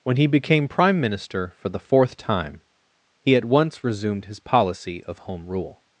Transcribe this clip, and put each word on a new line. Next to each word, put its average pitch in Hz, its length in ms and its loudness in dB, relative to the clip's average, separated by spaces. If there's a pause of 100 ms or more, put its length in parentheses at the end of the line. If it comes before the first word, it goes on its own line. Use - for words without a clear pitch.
When 127 140 0
he 147 80 4
became 147 420 2
Prime 185 320 2
Minister 101 560 -4
for - 140 -8
the 95 100 -8
fourth 131 380 2
time 87 440 -4 (580)
he 131 160 4
at 123 100 0
once 147 380 2
resumed 104 420 -4
his 101 140 -16
policy 92 640 -2
of 87 160 -12
Home 87 260 -12
Rule. 92 380 -8 (160)